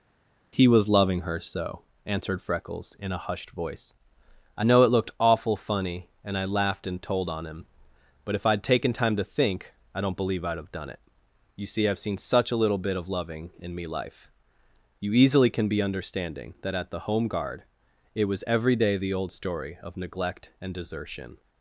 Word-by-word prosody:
"He 130 -1 +8
was 110 -3 +7
loving 95 -3 +5
her 85 -2 -4
so," - - -5 0.2
answered - - -2
Freckles - - -6
in 95 -1 -5
a 90 - -3
hushed - - -7
voice. - - -8 0.6
"I 105 - 0
know 125 +2 +9
it 125 - +7
looked 120 -2 +3
awful 115 -1 +4
funny, 95 -4 -4
and 100 -1 -6
I 95 - 0
laughed 100 0 -1
and 90 -1 -5
told 95 -4 -2
on 80 0 -6
him, 80 +2 -13 0.6
but 105 0 -1
if 100 - -8
I'd 110 -2 +3
taken 125 -1 +3
time 115 -2 +1
to 100 - 0
think 105 -4 -1 0.2
I 95 - -3
don't 95 -2 -1
believe 95 -2 -2
I'd 85 -1 -3
have 75 - -13
done - - -9
it. - - -14 0.6
You 100 - -7
see, 105 +1 +1
I've 100 - 0
seen 100 -3 -3
such 125 +3 +3
a 120 - +1
little 110 -2 +3
bit 95 0 -2
of 90 0 -8
loving 85 -2 -6
in 90 0 -9
me 85 -1 -7
life. 80 -3 -8 0.7
You 100 +1 -3
easily 130 +1 +8
can 110 -2 -1
be 105 0 +1
understanding 95 -5 -4
that 95 0 -4
at 90 -1 -4
the - - -7
Home 110 +2 0
guard - - -5 0.5
it 105 -1 +1
was 100 0 -2
every 115 +2 +3
day 105 -4 +3
the 95 0 -2
old 95 -2 -3
story - - -6
of - - -12
neglect 90 0 -6
and 95 -1 -8
desertion. 90 -2 -9
100 Hz, 200 wpm, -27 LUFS, 90-110 Hz, 0.7 s, know